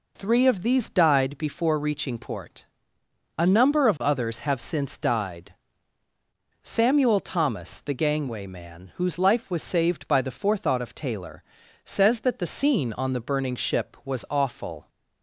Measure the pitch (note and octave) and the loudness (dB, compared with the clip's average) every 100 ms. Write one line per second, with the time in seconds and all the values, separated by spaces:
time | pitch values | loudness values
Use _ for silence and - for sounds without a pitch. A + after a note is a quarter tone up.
0 | _ - G3 A#3+ B3+ G3 G#3 C4 - - | _ -10 0 4 4 2 2 0 0 2
1 | D#3+ C#3 C3+ C#3 D3+ - E3 D3+ D3+ D3 | 4 4 2 -2 -6 -2 0 0 -2 -4
2 | - A#2 - G#2+ F2 - _ _ _ _ | -4 -6 -6 -8 -10 -20 _ _ _ _
3 | _ _ _ - E3+ G3+ C4+ D4 C4 D#3 | _ _ _ 0 4 4 4 4 2 2
4 | A#2+ C3+ A#2 - D3+ C3+ - D#3 C#3 - | 0 0 -2 -2 -2 -2 -2 -4 -4 -2
5 | C#3+ A#2 G2 F2 F2+ _ _ _ _ _ | 0 0 -2 -8 -16 _ _ _ _ _
6 | _ _ _ _ _ _ - - A#3 D4 | _ _ _ _ _ _ -6 0 2 4
7 | B3+ G3+ - F3+ D3 G2+ F2 - - C3+ | 4 2 0 -2 0 -2 -10 -12 -6 0
8 | D3+ D3+ C#3 A2 G2 F2+ F2 E2+ F#2 - | 0 0 -2 -6 -8 -10 -12 -14 -16 -2
9 | F3+ E3+ F#3 A#3+ - E3+ - F3 E3 E3+ | -2 2 2 2 -2 -6 -2 0 0 -2
10 | - C#3 B2+ - G3 G#3+ D#3 B2+ B2 - | 0 0 0 -2 -2 0 0 0 -2 -6
11 | C#3 G#2+ E2+ D#2 _ _ - _ - - | -4 -4 -6 -14 _ _ -20 _ -10 2
12 | G3+ A#3+ B3+ B3 E3+ - C#4+ A#3 B2 - | 2 4 -2 -2 -6 0 0 2 0 -2
13 | C3 B2+ A#2 C#3 C3 B2 - B2+ - - | -2 -2 -2 -2 -2 -4 -2 -2 -2 -10
14 | C3+ C3 - C#3+ C3+ - F#2+ D#2 - _ | -6 -6 -2 -2 -2 -4 -8 -8 -14 _
15 | _ _ | _ _